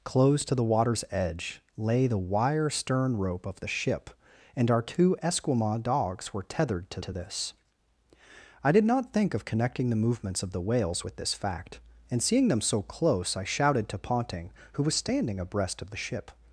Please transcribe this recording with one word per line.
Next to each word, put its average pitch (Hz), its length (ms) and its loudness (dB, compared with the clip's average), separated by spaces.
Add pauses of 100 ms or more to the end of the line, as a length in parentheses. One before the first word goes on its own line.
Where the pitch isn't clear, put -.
Close 139 400 4
to - 120 0
the 123 80 2
water's 113 480 2
edge 87 500 -4 (160)
lay 117 300 2
the 117 100 0
wire 123 540 0
stern 131 460 0
rope 92 280 -2
of 98 140 -8
the - 80 -6
ship, - 420 -4 (460)
and 120 160 2
our 117 100 4
two 180 400 2
Esquimaux 117 560 0
dogs 117 560 -2
were 101 100 -6
tethered 104 460 -2
to - 120 -8
to - 120 -8
this. - 420 -8 (1080)
I 143 80 4
did 214 120 6
not 254 300 0
think 208 200 2
of 107 120 -4
connecting 120 440 0
the 113 60 2
movements 110 480 0
of 92 80 -6
the 92 100 -4
whales 101 440 -2
with - 140 -10
this - 180 -4
fact, - 440 -8 (320)
and 120 120 0
seeing 247 260 4
them 120 120 4
so 104 220 0
close 107 540 0
I 95 80 -6
shouted 139 440 2
to 101 100 -6
Ponting, 101 520 -4 (220)
who 143 100 -2
was 156 120 2
standing 214 440 -2
abreast 90 420 -2
of 98 100 -10
the 107 60 -10
ship. - 340 -8 (220)